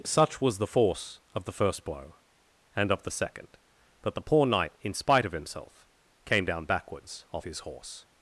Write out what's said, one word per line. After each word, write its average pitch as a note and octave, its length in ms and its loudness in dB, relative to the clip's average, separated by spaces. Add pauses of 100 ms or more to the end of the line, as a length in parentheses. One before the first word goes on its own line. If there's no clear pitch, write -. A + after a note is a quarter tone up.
Such - 380 2
was B2 160 2
the G#2 100 0
force - 520 2 (140)
of G2 120 -6
the G#2 60 -8
first - 340 0
blow D2 300 -10 (600)
and G2+ 160 2
of F#2+ 120 0
the - 80 -8
second, - 460 -8 (440)
that - 140 -4
the - 60 -6
poor D3+ 240 4
knight F#2+ 360 2
in G2+ 120 -6
spite C3 320 4
of F2+ 60 -4
himself - 560 -12 (380)
came G2+ 200 2
down E2 200 -2
backwards - 640 -6
off - 160 -8
his D#2 160 -10
horse. - 460 -14 (160)